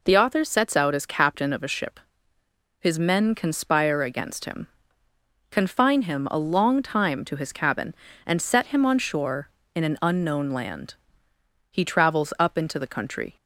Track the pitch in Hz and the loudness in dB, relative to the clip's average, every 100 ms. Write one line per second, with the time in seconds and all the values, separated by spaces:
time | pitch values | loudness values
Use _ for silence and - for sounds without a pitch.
0 | - 196 247 311 311 - 220 156 143 143 | 6 6 4 0 0 0 2 2 2 0
1 | - - 147 - 143 135 135 - - - | -4 2 2 2 -2 -2 -4 -6 -6 -10
2 | _ _ _ _ _ _ _ _ 175 160 | _ _ _ _ _ _ _ _ -2 0
3 | 170 190 214 220 170 151 - 151 151 147 | 2 2 2 0 -2 -4 0 2 2 0
4 | 131 127 95 - - - - _ _ _ | -2 -4 -8 -8 -10 -10 -12 _ _ _
5 | _ _ _ _ _ - 190 - 262 285 | _ _ _ _ _ -2 0 2 4 4
6 | 185 139 139 156 156 180 220 269 254 214 | 0 -4 -2 -2 0 2 4 2 0 0
7 | 190 127 - 139 139 - 151 131 - - | 0 -2 -6 -6 -8 -2 -2 0 -6 -10
8 | - - - 170 - 240 - 285 262 262 | -20 -16 -4 -2 2 0 2 2 4 2
9 | - 156 139 135 143 _ _ 170 156 151 | 0 -2 -2 -4 -8 _ _ -2 -2 0
10 | 170 180 165 147 143 127 113 78 - - | 0 0 0 -2 -2 -4 -4 -8 -14 -20
11 | _ _ _ _ _ _ _ - 175 - | _ _ _ _ _ _ _ -4 -2 2
12 | 160 156 147 - 170 - 160 151 135 - | 2 2 -2 0 0 0 -4 -6 -6 -8
13 | 101 - - _ | -8 -8 -10 _